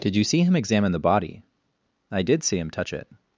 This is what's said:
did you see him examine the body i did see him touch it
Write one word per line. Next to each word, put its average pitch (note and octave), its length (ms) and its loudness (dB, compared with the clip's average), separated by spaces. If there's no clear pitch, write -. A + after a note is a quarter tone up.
did G2+ 140 -2
you G#2 80 4
see D#3 220 2
him F3+ 120 4
examine G#2 380 2
the E2+ 60 -2
body F2+ 440 0
i F#2+ 140 -2
did D#3 200 0
see - 140 -2
him D#2+ 140 -6
touch - 220 -6
it - 140 -10